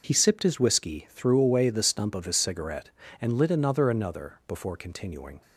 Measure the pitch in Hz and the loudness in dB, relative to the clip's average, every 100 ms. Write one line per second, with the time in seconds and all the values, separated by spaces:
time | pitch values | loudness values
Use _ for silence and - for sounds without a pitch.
0 | - - - - 190 151 120 - 85 76 | 0 4 4 4 0 4 2 2 -2 -10
1 | - - 127 131 131 123 127 110 104 - | -12 -2 2 4 4 4 2 2 -2 0
2 | 104 95 90 87 - 87 80 73 - _ | -4 -4 -2 -2 -2 -4 -8 -8 -12 _
3 | - - 120 120 160 170 143 135 135 113 | -20 -6 -2 2 2 2 0 2 2 2
4 | 98 80 73 - - 87 95 87 90 - | -2 -6 -12 -14 -10 -8 -6 -8 -12 -10
5 | 95 73 69 71 _ | -10 -10 -12 -16 _